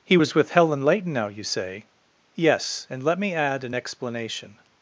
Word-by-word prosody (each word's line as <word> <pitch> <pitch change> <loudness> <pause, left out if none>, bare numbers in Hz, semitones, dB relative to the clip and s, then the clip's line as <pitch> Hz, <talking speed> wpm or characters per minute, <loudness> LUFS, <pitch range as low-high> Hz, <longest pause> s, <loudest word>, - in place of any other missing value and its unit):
He 185 - +6
was 160 -3 +4
with 150 -2 +3
Helen 160 -5 +4
Layton 175 +3 +2
now, 115 -5 -1
you 105 +1 -12
say?" 95 +2 -5 0.5
"Yes, - - +1
and 130 0 -9
let 165 +4 +1
me 200 -2 -1
add 140 -4 -1
an 125 -1 -7
explanation. 120 -2 -7
135 Hz, 185 wpm, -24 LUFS, 120-165 Hz, 0.5 s, He